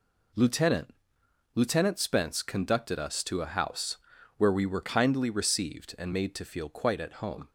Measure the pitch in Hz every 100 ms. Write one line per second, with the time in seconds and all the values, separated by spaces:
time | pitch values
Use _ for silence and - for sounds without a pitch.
0 | _ _ _ - 120 - 165 98 - _
1 | _ _ _ _ _ 113 120 160 196 -
2 | - 110 80 - - 101 92 117 - 82
3 | 73 - - 92 78 92 78 - - -
4 | _ - - _ 104 95 98 98 - 117
5 | 131 135 127 104 - - 82 - - -
6 | 90 92 98 - 95 87 76 - 123 90
7 | 82 - 107 62 73